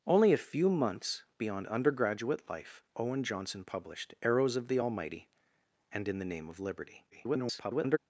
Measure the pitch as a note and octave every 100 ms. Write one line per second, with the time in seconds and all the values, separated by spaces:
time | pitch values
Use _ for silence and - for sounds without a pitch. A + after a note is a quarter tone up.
0 | - F#3 A3 C#3+ - C#3 F#3 F3+ A#2 F#2+
1 | - - - _ G#2+ G2 F#2+ A2+ C#3 B2+
2 | G#2+ G#2+ A#2 D#3 - E2 - - _ -
3 | A#2 C3+ B2 G2 F#2+ G2 F#2 F#2 E2 D#2+
4 | - - A2+ B2 C3+ B2 A#2+ C3 A#2+ G#2
5 | D#2 E2 - _ _ _ _ _ _ G#2+
6 | G2+ F#2+ F#2 E2 D#2 E2+ G2 F2+ D2 -
7 | _ - A2+ C#3+ B2 - G2+ C3 C3+ D#3